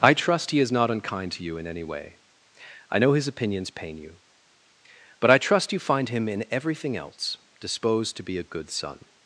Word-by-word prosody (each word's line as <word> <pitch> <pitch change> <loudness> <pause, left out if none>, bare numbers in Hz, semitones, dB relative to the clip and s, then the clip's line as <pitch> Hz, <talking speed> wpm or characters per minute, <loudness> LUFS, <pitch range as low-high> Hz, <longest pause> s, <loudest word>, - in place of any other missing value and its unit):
"I 150 - +11
trust 170 +2 +1
he 150 - +3
is 130 -3 +3
not 120 -2 +3
unkind 95 -5 -4
to - - -6
you 85 -1 -6
in 80 0 -9
any 85 0 -8
way. 80 -3 -10 0.7
I - - +2
know 135 +3 +6
his 145 0 +2
opinions 100 -9 -3
pain 80 -2 -11
you; 80 +2 -17 1.0
but 115 - +5
I 130 - +12
trust 200 +7 +3
you 195 - 0
find 135 -7 0
him 115 -2 -2
in 105 +1 -4
everything 155 -2 -3
else - - -5 0.2
disposed 110 -1 -1
to - - -10
be 95 -1 -5
a - - -5
good - - -10
son." - - -6
115 Hz, 210 wpm, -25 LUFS, 90-140 Hz, 1.0 s, I